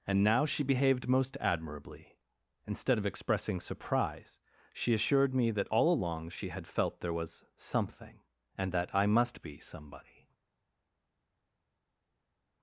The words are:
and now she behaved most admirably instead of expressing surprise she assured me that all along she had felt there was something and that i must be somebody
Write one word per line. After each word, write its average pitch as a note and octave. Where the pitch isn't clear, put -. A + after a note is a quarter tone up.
and G2
now A2+
she C#3+
behaved C3
most C3
admirably D#2
instead G#2+
of G2
expressing G2
surprise -
she -
assured C3+
me B2
that G#2
all C#3
along E2+
she F#2
had E2+
felt -
there E2+
was E2
something -
and F#2+
that F2
i G2+
must A2+
be C#2+
somebody -